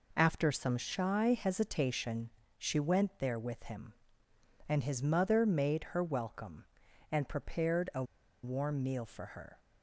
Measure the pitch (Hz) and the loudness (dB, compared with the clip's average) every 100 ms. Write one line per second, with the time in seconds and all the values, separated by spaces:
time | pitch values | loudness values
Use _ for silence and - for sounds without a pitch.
0 | _ - 160 - 156 - 131 123 - - | _ 4 4 6 0 2 -2 -2 -2 -2
1 | 185 202 226 247 196 185 214 - 131 - | 0 2 2 2 0 0 -2 0 0 0
2 | 120 113 113 - _ _ - 151 147 180 | -4 -4 -6 -12 _ _ -2 0 2 2
3 | 202 - 131 117 117 120 - 101 73 - | 2 0 -2 -2 -4 -6 -8 -10 -10 -18
4 | _ _ _ _ _ _ - 151 123 127 | _ _ _ _ _ _ -2 0 0 -2
5 | 143 165 190 220 226 160 143 156 - 175 | 2 2 4 4 4 2 2 0 -2 -4
6 | 175 131 113 - 101 80 - _ - - | -2 -2 -4 -8 -12 -12 -18 _ -20 -20
7 | - 151 139 143 - - 165 170 180 131 | -4 -2 -2 -4 -4 -2 0 0 -2 -4
8 | 131 _ _ _ 123 127 147 147 131 131 | -6 _ _ _ -6 -2 0 0 0 -2
9 | 113 - 87 - 76 - _ _ | -6 -10 -12 -12 -14 -18 _ _